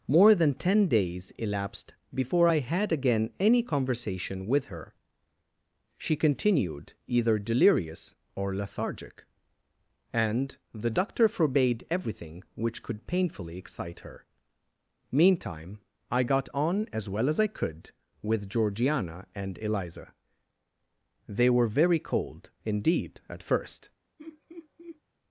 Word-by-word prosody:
More 195 +9 +8
than 160 -6 +3
ten 195 +8 +3
days 90 - 0
elapsed 100 -3 -4 0.2
before 170 +7 +3
I 165 -2 +5
had 170 - -1
again 120 -7 +1
any 230 +5 +5
conversation 115 - -2
with 135 +3 +1
her. 85 -6 -11 1.0
She 155 - 0
continued 145 - +1
either 115 -3 +2
delirious 100 - +2 0.2
or 100 0 -3
lethargic; 100 0 -6 0.9
and 115 +4 0 0.2
the 115 +1 -2
doctor 200 - +3
forbade 135 - +1
everything 95 - -4
which 115 0 -3
could 110 -2 -8
painfully 130 - -2
excite 85 -2 -7
her. - - -15 0.9
Meantime, 105 - +2 0.3
I 125 +1 +2
got 135 +2 +1
on 175 +10 0
as 110 -2 -2
well 110 +6 0
as 155 +5 +1
I 215 - +5
could 80 - -6 0.3
with 105 -2 -1
Georgiana 110 - -1
and 95 -2 -6
Eliza. 100 -6 -4 1.1
They 120 +5 +3
were 120 -1 +4
very 165 +9 +3
cold, - - -4
indeed, 110 +10 -1
at - - -11
first. - - -2
120 Hz, 115 wpm, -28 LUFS, 100-155 Hz, 1.1 s, More